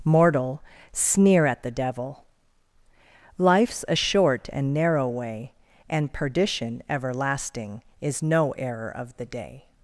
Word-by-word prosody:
Mortal, 155 -4 +4 0.3
sneer 195 -5 +5
at 125 -4 -1
the 125 - -6
devil; 130 +2 -6 1.1
Life's 185 +6 +3
a - - +1
short 165 - +2
and 140 0 -2
narrow 155 -4 +2
way, 120 0 -8 0.4
And 150 -4 -2
perdition 145 - -2
everlasting 130 -5 -4 0.2
Is 145 -1 -4
no 155 -3 +2
error 115 -4 -7
of 125 +1 -12
the 120 - -10
day. 125 +2 -13
135 Hz, 120 wpm, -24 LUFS, 125-160 Hz, 1.1 s, sneer